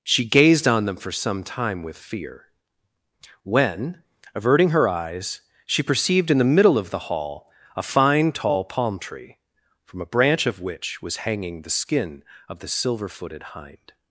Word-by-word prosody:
She 125 - +2
gazed 145 +5 +6
on 115 -4 +3
them 100 -2 -4
for 95 - -10
some 95 +2 -4
time 100 -5 -5
with 80 -1 -11
fear; - - -12 1.0
when, 130 - -1 0.3
averting 140 - +3
her 160 - +4
eyes, 85 +2 -6 0.3
she - - +1
perceived 185 -3 +2
in 140 - +4
the 125 +2 +3
middle 200 +5 +7
of 100 -5 -2
the - - -7
hall 75 -1 -7 0.2
a - - -5
fine 145 +4 +3
tall 95 -9 -1
palm 110 +1 -4
tree, - - -14 0.5
from 90 - -13
a 85 - -11
branch 135 +5 +3
of 110 -6 -3
which 95 - -8
was - - -6
hanging 90 -7 -5
the 85 - -18
skin 85 - -2 0.3
of - - -13
the - - -13
silver 115 -5 -2
footed - - -13
hind. - - -18
115 Hz, 170 wpm, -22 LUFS, 90-140 Hz, 1.0 s, middle